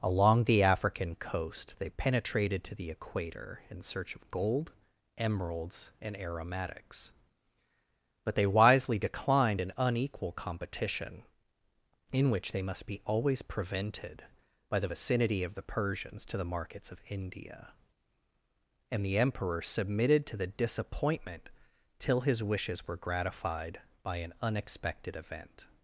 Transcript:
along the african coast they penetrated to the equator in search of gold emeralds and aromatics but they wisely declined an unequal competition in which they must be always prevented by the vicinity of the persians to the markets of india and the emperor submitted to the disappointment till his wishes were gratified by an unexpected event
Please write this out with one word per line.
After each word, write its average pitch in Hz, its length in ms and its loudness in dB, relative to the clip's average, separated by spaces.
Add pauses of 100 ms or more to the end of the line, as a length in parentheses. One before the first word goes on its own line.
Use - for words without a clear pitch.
along 104 420 6
the 107 180 8
african 95 500 4
coast - 640 -6
they 82 140 -6
penetrated 107 720 0
to - 120 -4
the 85 140 -6
equator 82 800 -8
in 92 140 -10
search - 320 -6
of - 160 -18
gold 113 400 0 (440)
emeralds 90 760 -2 (100)
and 104 160 -6
aromatics 87 960 -6 (1120)
but 110 100 -2
they 101 140 4
wisely 113 500 8
declined 117 640 2
an 92 160 -4
unequal 123 580 -2
competition - 920 -6 (920)
in 135 160 4
which 101 220 0
they 98 100 -2
must 95 240 -6
be 101 220 -6
always 123 340 2
prevented 95 840 -6 (440)
by 104 100 2
the 92 140 0
vicinity 107 540 2
of 92 100 -6
the 95 80 -10
persians 101 600 -4
to - 120 -4
the 92 80 -2
markets 87 460 -4
of - 180 -14
india - 640 -8 (1160)
and 104 140 -2
the 95 120 2
emperor 95 460 2
submitted 113 640 2
to 110 100 -8
the 92 120 -2
disappointment 113 1000 -4 (500)
till 127 220 2
his 123 200 2
wishes 101 460 -2
were 87 80 -6
gratified 87 840 -4 (240)
by 90 140 -4
an 85 260 -6
unexpected 101 720 -2
event - 520 -12 (160)